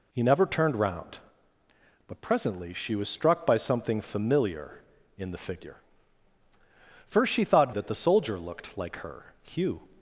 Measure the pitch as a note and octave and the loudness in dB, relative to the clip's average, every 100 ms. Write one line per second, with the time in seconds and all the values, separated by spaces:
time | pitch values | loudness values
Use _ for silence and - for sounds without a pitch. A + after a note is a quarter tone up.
0 | _ B2+ A#2+ D3 F#3+ - D#3+ A#2 G2+ E2+ | _ 0 4 4 4 2 0 2 0 -2
1 | - - - _ _ _ _ _ _ _ | -12 -18 -20 _ _ _ _ _ _ _
2 | _ - - A#3+ B2 F#2 F2 F2+ - G#2 | _ -16 -2 0 0 -6 -10 -10 -4 -2
3 | G2+ - D#3 E3 - A2+ - A#2+ A2+ G#2+ | -2 0 2 2 4 2 2 -2 0 -4
4 | - G#2 G#2+ C#3+ G#2+ D#2+ C#2 - _ _ | -4 -4 0 2 2 -4 -12 -18 _ _
5 | _ - F#2 F2 - F2 D2+ - _ _ | _ -12 -10 -8 -10 -10 -12 -20 _ _
6 | _ _ _ _ _ _ _ _ - - | _ _ _ _ _ _ _ _ -20 -20
7 | _ G#3+ B3+ - G3+ E3+ C3+ G#2 - G#2+ | _ 2 2 0 4 4 4 0 -4 0
8 | - G#3 C#3 F#2 E2+ E2+ - - F2 - | 4 4 2 -6 -8 -12 -12 -8 -8 -8
9 | E2+ B1 - _ - - F3 E2+ - - | -14 -14 -20 _ -10 -4 -2 -4 -12 -20